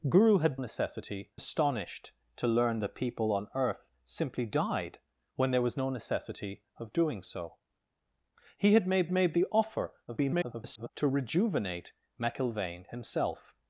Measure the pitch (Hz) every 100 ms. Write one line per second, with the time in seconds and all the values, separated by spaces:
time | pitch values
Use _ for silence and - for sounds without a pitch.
0 | 139 175 226 202 151 135 123 - 104 -
1 | - 98 98 - - - 147 120 87 -
2 | - _ _ - 120 113 120 113 104 -
3 | 127 - 110 101 104 135 127 - _ _
4 | - - 147 - 113 143 202 139 85 -
5 | _ _ _ - 131 127 123 135 135 127
6 | - 104 - 107 101 98 _ - 113 -
7 | 160 107 - 95 85 - _ _ _ _
8 | _ _ _ _ - _ 202 214 185 190
9 | 170 185 185 175 180 220 214 - 92 _
10 | - 110 139 175 165 117 - - 117 -
11 | 143 139 123 160 226 151 98 87 - _
12 | _ - 117 - 127 107 90 87 92 120
13 | 120 160 107 80 - _